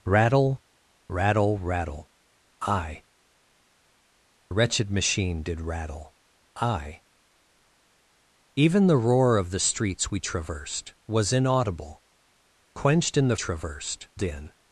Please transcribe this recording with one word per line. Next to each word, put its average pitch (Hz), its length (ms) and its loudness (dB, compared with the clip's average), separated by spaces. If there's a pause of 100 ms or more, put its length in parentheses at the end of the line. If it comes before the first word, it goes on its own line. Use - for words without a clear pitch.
Rattle, 127 580 4 (440)
rattle, 104 520 2
rattle 85 500 -4 (500)
I 87 440 -4 (1500)
Wretched 110 400 0
machine 92 540 -2
did 82 180 -6
rattle 80 540 -10 (420)
I 87 440 -4 (1500)
Even 165 320 4
the 160 100 6
roar 123 400 4
of 90 140 0
the 95 80 -4
streets - 500 -2
we 98 120 -4
traversed - 760 -8 (140)
was 107 240 0
inaudible, 127 680 0 (760)
quenched 151 400 2
in 139 100 4
the 120 80 2
traversed - 800 -8
din. 76 380 -6 (200)